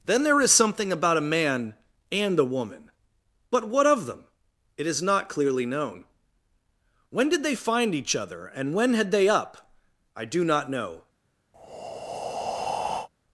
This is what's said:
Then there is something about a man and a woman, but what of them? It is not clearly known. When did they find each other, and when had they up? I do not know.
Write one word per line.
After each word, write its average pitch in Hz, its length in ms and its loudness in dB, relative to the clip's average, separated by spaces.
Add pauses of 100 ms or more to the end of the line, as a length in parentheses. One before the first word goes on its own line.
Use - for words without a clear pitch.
Then 196 180 2
there 190 180 4
is - 100 4
something 214 400 4
about 170 260 2
a 151 100 0
man 139 480 0 (360)
and 196 280 2
a 139 60 4
woman, 110 460 -6 (600)
but 240 160 0
what 269 180 2
of 262 220 4
them? - 180 -12 (500)
It 151 120 -4
is 151 140 -2
not 196 280 0
clearly 131 360 0
known. 123 400 -6 (1040)
When 247 180 0
did 320 140 0
they 294 120 0
find 226 380 0
each 139 220 -2
other, 90 320 -8
and 135 260 -6
when 240 220 2
had 214 160 0
they 196 180 4
up? - 400 -2 (460)
I 113 100 -8
do 160 180 -2
not 147 280 0
know. 98 320 -6 (2250)